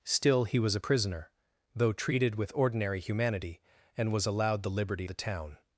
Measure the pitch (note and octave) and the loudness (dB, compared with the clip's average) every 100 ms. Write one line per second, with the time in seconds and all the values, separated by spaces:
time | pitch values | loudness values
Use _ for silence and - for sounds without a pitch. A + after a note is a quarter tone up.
0 | - - D3 B2+ A2+ B2 A2 G2 - C3+ | -2 2 4 4 4 2 2 0 2 2
1 | G2+ E2+ - _ _ _ _ A2+ A#2 G#2 | 2 -4 -12 _ _ _ _ 0 0 2
2 | - B2+ B2 G#2+ G2+ C#3+ C3 A2+ G2+ F#2+ | -2 2 0 0 -4 2 2 2 -2 -2
3 | - G#2+ A#2 G2+ F#2 E2+ _ _ _ - | -2 0 0 -2 -6 -12 _ _ _ -4
4 | A2 G#2+ G2+ G#2 A2 G#2+ G2 G2 G2+ F#2+ | 0 0 0 0 0 0 0 -2 -2 -4
5 | F#2 F#2+ - F#2 D2+ D2+ _ | -6 -6 -6 -6 -8 -14 _